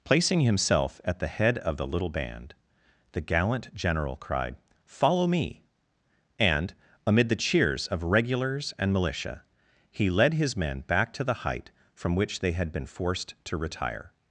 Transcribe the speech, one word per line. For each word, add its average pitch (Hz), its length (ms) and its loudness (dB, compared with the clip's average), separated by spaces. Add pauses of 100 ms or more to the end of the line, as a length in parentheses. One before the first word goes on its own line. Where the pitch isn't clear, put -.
Placing 170 380 4
himself 92 640 2
at 87 140 -2
the 76 80 -2
head 113 320 0
of 78 180 -4
the 69 100 -2
little 87 220 -2
band, 62 440 -8 (600)
the 87 80 -4
gallant 92 520 0
general 78 420 -2
cried: 65 400 -4 (300)
"Follow 180 420 0
me!" 175 360 -4 (760)
and, 87 340 2 (320)
amid 113 240 6
the 113 60 4
cheers 92 520 0
of 87 160 -4
regulars 123 760 0
and 98 140 0
militia, 87 520 -2 (480)
he 101 180 0
led 110 240 4
his 151 240 -2
men 71 240 -2
back 92 320 0
to - 100 -8
the 123 220 -4
height - 260 -6 (220)
from 87 220 -2
which 104 240 -2
they 87 140 0
had 87 180 -2
been 76 140 -4
forced 90 500 -6 (100)
to - 120 -6
retire. 64 540 -6 (200)